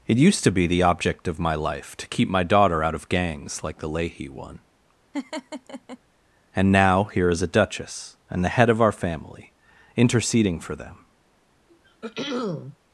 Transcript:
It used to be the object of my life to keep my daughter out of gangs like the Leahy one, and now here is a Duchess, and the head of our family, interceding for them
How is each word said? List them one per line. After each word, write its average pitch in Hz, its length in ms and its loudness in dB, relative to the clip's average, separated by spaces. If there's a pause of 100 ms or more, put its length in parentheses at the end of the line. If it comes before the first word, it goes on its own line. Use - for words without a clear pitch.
It 117 100 2
used 170 280 4
to 113 60 6
be 90 160 2
the 87 160 2
object 87 460 0
of 82 100 -6
my 82 160 -2
life 76 440 -6
to - 100 -14
keep - 220 -2
my 92 120 0
daughter 90 400 4
out 80 120 0
of - 140 -10
gangs 85 540 -4
like 78 180 -10
the 78 100 -8
Leahy 80 400 -6
one, 65 300 -16 (1900)
and 95 180 2
now 95 340 4
here 90 240 0
is 85 120 0
a 90 60 -2
Duchess, - 720 -4 (120)
and 90 140 -4
the 87 100 -2
head 117 140 4
of 113 140 2
our 107 100 4
family, - 600 -8 (420)
interceding 113 640 2
for - 160 -10
them - 300 -18 (1900)